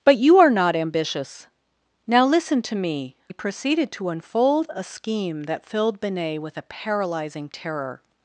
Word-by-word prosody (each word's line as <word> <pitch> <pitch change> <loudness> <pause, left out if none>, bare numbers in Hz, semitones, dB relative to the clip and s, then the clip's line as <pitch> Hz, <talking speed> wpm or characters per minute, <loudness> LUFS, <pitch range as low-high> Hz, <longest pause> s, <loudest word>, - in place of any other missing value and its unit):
"But 280 -1 +8
you 315 +10 +8
are 340 -4 +10
not 180 -8 +3
ambitious. 160 -4 -3 0.6
Now 245 +2 +6
listen 310 -3 +2
to 220 - -5
me, 145 -9 -5
he 185 - -14
proceeded 270 - -2
to 185 -3 -6
unfold 245 - +1
a 190 -11 -8
scheme 185 -8 -6
that 160 +1 -6
filled 215 -1 -2
Binet 170 -7 -4
with 155 0 -11
a - - -8
paralyzing 165 -8 -5
terror. 145 -4 -8
190 Hz, 160 wpm, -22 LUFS, 160-240 Hz, 0.6 s, are